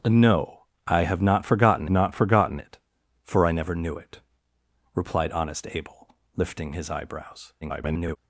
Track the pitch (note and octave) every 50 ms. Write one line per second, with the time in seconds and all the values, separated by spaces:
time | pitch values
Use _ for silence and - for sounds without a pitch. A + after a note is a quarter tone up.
0 | - A#2 A2+ A#2 A#2 A#2 G2+ D#2+ - - - - _ _ _ _ _ - F2 E2+
1 | E2+ E2 F#2+ F2+ G2 G2 G2 G2+ - - A#2+ G#2 A#2 A2 F#2+ - D#2 E2+ F#2+ F#2
2 | F#2+ - - - A#2 F#2+ A2 G#2+ F#2 C#2+ C#2 C#2+ - _ - _ _ _ _ _
3 | _ _ _ _ _ - - G2 F2 E2+ E2 E2 D#2+ F2 F2 E2+ E2 E2 D2 -
4 | - _ - - _ _ _ _ _ _ _ _ _ _ _ _ _ _ _ F2+
5 | F2 - - F2 D#2+ D#2 - E2+ E2 D#2 D2 - - - - E2 - - - _
6 | - _ _ _ _ _ _ - F2+ - - - D#2+ D2 D2 F2 D#2 E2 E2 D2
7 | D2 - - D2+ - - - - - - _ _ D#2+ D#2 D#2 - - D2+ D#2 E2+
8 | E2+ E2+ D#2 _ _